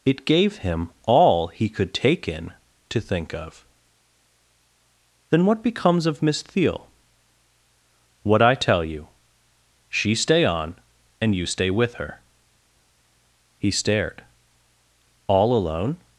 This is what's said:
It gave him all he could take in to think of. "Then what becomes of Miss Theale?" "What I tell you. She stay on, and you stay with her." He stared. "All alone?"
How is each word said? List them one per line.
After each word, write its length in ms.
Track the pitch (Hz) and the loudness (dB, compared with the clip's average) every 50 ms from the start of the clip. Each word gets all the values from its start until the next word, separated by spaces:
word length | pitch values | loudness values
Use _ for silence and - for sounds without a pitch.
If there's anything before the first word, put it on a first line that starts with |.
| _ | _
It 200 | 135 135 - - | -2 -2 -2 0
gave 320 | - 151 170 202 208 202 | 0 2 2 2 0 -2
him 340 | - - 90 82 82 85 - _ _ _ | -4 -6 -4 -4 -4 -6 -8 _ _ _
all 440 | - 117 147 180 151 92 85 82 | 2 4 6 6 6 4 2 -2
he 220 | - - - 113 104 | -6 -4 -4 -4 -4
could 240 | - - 98 90 - | -2 -4 -4 -4 -4
take 340 | - - 123 170 175 - | 0 0 0 0 0 -4
in 260 | - 80 80 82 85 - _ _ _ _ _ _ _ | -10 -10 -10 -12 -14 -16 _ _ _ _ _ _ _
to 100 | - 117 | -6 -6
think 340 | 101 - 98 87 78 - - | -4 -4 -6 -6 -6 -8 -10
of. 320 | 80 78 80 - - _ _ _ _ _ _ _ _ _ _ _ _ _ _ _ _ _ _ _ _ _ _ _ _ _ _ _ _ _ _ _ _ _ _ | -12 -12 -14 -18 -20 _ _ _ _ _ _ _ _ _ _ _ _ _ _ _ _ _ _ _ _ _ _ _ _ _ _ _ _ _ _ _ _ _ _
"Then 160 | 156 165 180 | 2 2 2
what 160 | 196 226 220 | 2 0 0
becomes 440 | - 247 226 - - 180 175 175 156 | -2 -6 -6 0 2 2 2 2 0
of 160 | 165 147 - | -2 -2 0
Miss 200 | 156 151 147 - | 0 0 0 -2
Theale?" 480 | - - - 202 160 107 82 - - - _ _ _ _ _ _ _ _ _ _ _ _ _ _ _ _ _ _ _ _ _ _ _ _ _ _ | -8 -6 -2 0 0 0 0 -4 -14 -18 _ _ _ _ _ _ _ _ _ _ _ _ _ _ _ _ _ _ _ _ _ _ _ _ _ _
"What 200 | _ 101 107 107 | _ 2 4 6
I 140 | 113 120 135 | 6 4 4
tell 280 | 131 - - 104 87 82 | 2 0 0 0 0 0
you. 260 | 80 78 76 80 - _ _ _ _ _ _ _ _ _ _ _ _ _ _ _ | -4 -8 -12 -14 -18 _ _ _ _ _ _ _ _ _ _ _ _ _ _ _
She 280 | _ - - - 101 110 | _ -8 -4 -2 -2 -2
stay 280 | 110 - - 160 170 160 | -2 0 2 2 2 2
on, 340 | 107 85 82 78 80 - - _ _ _ _ _ _ _ _ | 2 0 -2 -4 -8 -10 -16 _ _ _ _ _ _ _ _
and 160 | 113 110 101 | 0 0 0
you 100 | 90 87 | 0 -2
stay 240 | - - - 92 95 | -4 -4 -2 -2 0
with 260 | 95 107 120 117 - | 0 0 -2 -2 -4
her." 260 | - 76 73 - - _ _ _ _ _ _ _ _ _ _ _ _ _ _ _ _ _ _ _ _ _ _ _ _ _ _ _ | -10 -12 -12 -12 -20 _ _ _ _ _ _ _ _ _ _ _ _ _ _ _ _ _ _ _ _ _ _ _ _ _ _ _
He 140 | _ - 101 | _ -4 -2
stared. 520 | 95 - - 104 104 107 87 - - - - _ _ _ _ _ _ _ _ _ _ _ _ _ _ _ _ _ _ _ _ | -2 -2 -2 0 0 0 -2 -4 -8 -16 -20 _ _ _ _ _ _ _ _ _ _ _ _ _ _ _ _ _ _ _ _
"All 280 | - 98 95 104 117 127 | 2 2 4 4 4 2
alone?" 460 | 113 92 80 78 82 95 127 165 180 _ _ _ | 0 0 -2 -4 -4 -4 -6 -6 -8 _ _ _